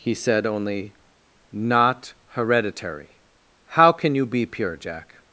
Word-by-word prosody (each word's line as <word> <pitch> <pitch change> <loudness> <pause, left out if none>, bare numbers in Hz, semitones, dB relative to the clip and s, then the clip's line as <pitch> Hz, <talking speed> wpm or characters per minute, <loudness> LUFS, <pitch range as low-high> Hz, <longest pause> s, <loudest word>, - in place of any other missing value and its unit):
He 115 -1 -2
said 110 +1 0
only: 105 -2 -6 0.6
"Not 120 +3 +1
hereditary 110 -10 -3 0.6
how 165 +1 +9
can 165 -3 -2
you 135 0 +1
be 120 -1 -2
pure, - - -6
Jack?" - - -13
115 Hz, 125 wpm, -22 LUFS, 105-125 Hz, 0.6 s, how